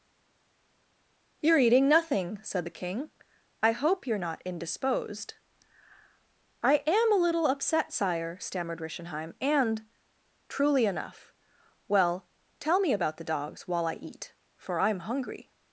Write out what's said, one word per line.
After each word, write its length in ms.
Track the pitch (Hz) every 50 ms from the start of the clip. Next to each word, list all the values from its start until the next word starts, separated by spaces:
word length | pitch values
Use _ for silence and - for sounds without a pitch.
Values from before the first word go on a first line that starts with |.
| _ _ _ _ _ _ _ _ _ _ _ _ _ _ _ _ _ _ _ _ _ _ _ _ _ _ _ _
"You're 160 | - 311 330 302
eating 300 | 254 226 226 262 269 277
nothing," 520 | 302 330 339 - 269 196 180 170 220 196
said 240 | - - - 180 165
the 60 | 170
king. 400 | - - 185 175 185 233 311 311 _ _ - _ _ _ _ _ _ _
"I 100 | - 226
hope 340 | 226 226 262 320 392 403 -
you're 120 | 262 220 202
not 240 | 180 170 160 - -
indisposed?" 880 | 185 180 170 165 160 - - - 269 247 185 - - 208 208 - - - _ _ _ _ _ _ _ _ - _ - - - - _ _ _ _ _ _ _ _ _ _ _
"I 200 | - 247 294 - -
am 260 | 302 359 440 466 453
a 40 | 427
little 300 | 381 339 339 330 339 330
upset, 460 | 269 277 277 - - - 320 - -
sire," 460 | - - 214 185 175 165 165 165 175 185
stammered 400 | - - - 185 170 165 170 165
Rischenheim, 540 | 160 156 - - 170 175 160 151 160 165 - _
and 460 | - 277 302 294 247 226 220 220 - _ _ _ _ _ _ _ _ _ _ _ _ _
truly 360 | - - 285 294 285 269 233
enough. 500 | 202 185 160 - - - - - - _ _ _ _ _ _ _ _ _ _ _
"Well, 400 | _ 202 196 180 175 175 190 _ _ _ _ _ _ _ _
tell 220 | - 302 339 403
me 120 | 392 330
about 260 | 233 180 180 156 - -
the 60 | 160
dogs 440 | 160 156 147 143 151 170 - - -
while 180 | 175 170 165
I 80 | 160 160
eat, 400 | - - 160 - - - - _ _ _ _ _
for 240 | _ - - 180 165
I'm 200 | 180 220 208 180
hungry." 500 | 165 190 247 285 254 226 - - - _ _ _ _ _